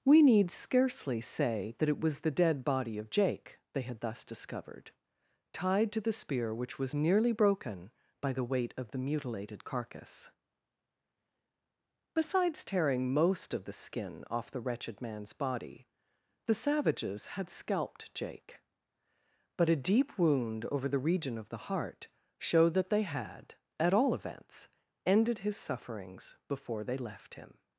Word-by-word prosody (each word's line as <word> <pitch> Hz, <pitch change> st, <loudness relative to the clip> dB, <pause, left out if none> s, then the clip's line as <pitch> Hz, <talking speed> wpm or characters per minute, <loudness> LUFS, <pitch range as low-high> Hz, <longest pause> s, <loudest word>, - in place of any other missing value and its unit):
We 300 Hz, +3 st, +10 dB
need 210 Hz, -9 st, +8 dB
scarcely 250 Hz, -, +1 dB
say 115 Hz, -4 st, -1 dB
that 155 Hz, -, +2 dB
it 150 Hz, -, 0 dB
was 155 Hz, -3 st, +1 dB
the 160 Hz, 0 st, 0 dB
dead 160 Hz, -3 st, +3 dB
body 130 Hz, -5 st, 0 dB
of 105 Hz, +1 st, -7 dB
Jake 200 Hz, -3 st, +1 dB
they 135 Hz, -, -1 dB
had 120 Hz, -2 st, -8 dB
thus 115 Hz, 0 st, -5 dB
discovered, -, -, -9 dB, 0.6 s
tied 195 Hz, +4 st, +2 dB
to 220 Hz, -, -1 dB
the 225 Hz, -, +1 dB
spear 125 Hz, -, -2 dB
which 125 Hz, +3 st, -6 dB
was 135 Hz, +1 st, -2 dB
nearly 195 Hz, +11 st, +4 dB
broken 195 Hz, -, +1 dB, 0.3 s
by 140 Hz, -1 st, 0 dB
the 130 Hz, -1 st, -1 dB
weight 125 Hz, -1 st, -1 dB
of 125 Hz, -4 st, -7 dB
the -, -, -5 dB
mutilated 125 Hz, -7 st, -4 dB
carcass. 130 Hz, -, -7 dB, 1.8 s
Besides 340 Hz, +1 st, +1 dB
tearing 135 Hz, -9 st, +1 dB
most 165 Hz, +6 st, +2 dB
of -, -, -3 dB
the -, -, -8 dB
skin -, -, -7 dB
off 120 Hz, 0 st, -3 dB
the 125 Hz, -, -6 dB
wretched 120 Hz, -3 st, -5 dB
man's 105 Hz, -3 st, -7 dB
body, 130 Hz, -4 st, -5 dB, 0.6 s
the 225 Hz, -, +4 dB
savages 280 Hz, -, 0 dB
had 190 Hz, -2 st, -4 dB
scalped -, -, -4 dB
Jake; -, -, -8 dB, 1.0 s
but 170 Hz, -2 st, +5 dB
a 165 Hz, -, +6 dB
deep 205 Hz, -, +2 dB
wound 125 Hz, -10 st, +2 dB
over 140 Hz, -1 st, 0 dB
the 140 Hz, 0 st, +1 dB
region 150 Hz, -3 st, 0 dB
of 110 Hz, -1 st, -9 dB
the -, -, -9 dB
heart -, -, -4 dB, 0.3 s
showed 165 Hz, 0 st, +5 dB
that 185 Hz, 0 st, +1 dB
they 210 Hz, 0 st, +4 dB
had, 145 Hz, -, -6 dB, 0.2 s
at 175 Hz, +4 st, +3 dB
all 250 Hz, +7 st, +5 dB
events, -, -, -9 dB, 0.4 s
ended 225 Hz, +4 st, +4 dB
his 205 Hz, +1 st, -2 dB
sufferings 110 Hz, -8 st, -7 dB
before 120 Hz, -6 st, -4 dB
they 130 Hz, +1 st, -2 dB
left 120 Hz, -5 st, -9 dB
him. -, -, -16 dB
140 Hz, 155 wpm, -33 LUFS, 120-195 Hz, 1.8 s, We